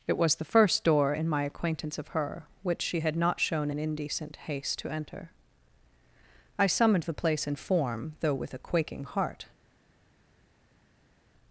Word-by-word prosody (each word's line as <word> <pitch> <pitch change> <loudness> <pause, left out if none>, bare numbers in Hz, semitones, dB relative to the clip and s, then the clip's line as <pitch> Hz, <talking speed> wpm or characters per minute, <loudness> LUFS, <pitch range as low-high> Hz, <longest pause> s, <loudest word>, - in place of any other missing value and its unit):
It - - +1
was 165 -2 +5
the 160 - -7
first 215 +2 +6
door, 145 -3 +4
in 155 +2 -1
my 145 -2 +1
acquaintance 155 +1 -4
of 150 - -8
her, 155 0 -4
which 175 -3 -2
she 170 -2 -1
had 160 0 0
not 170 +1 +2
shown 150 -2 +1
an 145 0 -3
indecent 155 0 -4
haste 140 -3 -3
to - - -6
enter. 155 -1 -8 1.3
I 200 - +5
summoned 210 -4 +4
the 165 - -4
place 155 -2 0
in 145 - -1
form, 150 - -2
though 155 -3 +2
with 130 0 -6
a - - -6
quaking 155 -1 -2
heart. 140 - -3
155 Hz, 160 wpm, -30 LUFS, 145-165 Hz, 1.3 s, first